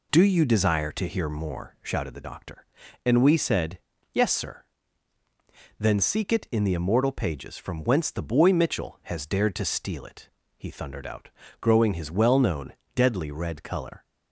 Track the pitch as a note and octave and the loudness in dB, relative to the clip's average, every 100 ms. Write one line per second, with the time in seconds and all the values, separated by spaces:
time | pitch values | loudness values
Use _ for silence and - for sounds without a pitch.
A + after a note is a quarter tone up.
0 | _ D#3+ G3+ F3+ C#3+ G#2+ F2 D#2+ D2+ - | _ 4 4 4 4 4 4 0 -2 -6
1 | F2 F#2 D#2 D2+ D#2 C2+ - _ - E2+ | -4 -2 -4 -4 -6 -6 -10 _ -6 -4
2 | C#2 C2 C2+ A#1 - - _ _ - _ | -4 -10 -12 -14 -16 -20 _ _ -20 _
3 | B2 A#2+ C3+ D#3 - G2+ D#2+ F2+ _ _ | 2 4 6 4 2 0 0 -6 _ _
4 | _ A#3+ B3 - - - _ _ _ _ | _ -2 0 -2 -6 -14 _ _ _ _
5 | _ _ _ _ _ _ - _ G#2+ G#2 | _ _ _ _ _ _ -20 _ 0 2
6 | - A3 - - - A2 G2+ F2 F2 A#2 | 0 -2 0 -2 0 0 0 0 2 2
7 | C3+ - G2+ D2 B1+ - - E2 D#2 C#3+ | 0 -2 -4 -4 -10 -12 -8 -4 0 0
8 | - - D2 B2 F3+ F3 E3 - B1+ - | 0 -6 -2 4 4 4 0 -2 -8 -12
9 | - E2+ C#2+ G2 G#2 - G#2 - - D#2 | -8 -8 -2 0 0 -2 -6 -4 -6 -8
10 | B1 - - _ _ _ E2 - C#2 C#2 | -10 -18 -20 _ _ _ -12 -8 -10 -8
11 | B1 A1+ - _ - _ A2+ A2+ A2 E2+ | -10 -12 -16 _ -20 _ 4 4 4 0
12 | D2+ F2 A2+ C3+ A2+ D2+ C2+ - _ - | -4 2 4 4 4 0 -8 -16 _ 0
13 | B2+ G#2 D2+ D2 E2+ D#2 - E2 C2 - | 2 0 -6 -4 -6 -6 -6 -6 -8 -14
14 | _ _ _ | _ _ _